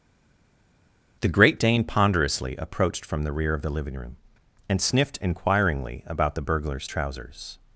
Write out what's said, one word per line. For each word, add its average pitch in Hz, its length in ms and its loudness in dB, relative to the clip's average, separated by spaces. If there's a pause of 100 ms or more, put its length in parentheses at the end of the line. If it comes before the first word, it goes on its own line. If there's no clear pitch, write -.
(1200)
The 107 60 0
Great 101 320 6
Dane 117 240 4
ponderously 85 720 2
approached - 500 -2
from 76 200 -2
the 73 80 -4
rear 78 200 0
of 76 80 -2
the 80 80 -4
living 71 260 -4
room, 62 200 -10 (540)
and 95 120 2
sniffed - 360 2
inquiringly 87 920 0
about 78 280 0
the 78 60 -2
burglar's 76 460 -2
trousers. 67 720 -8 (180)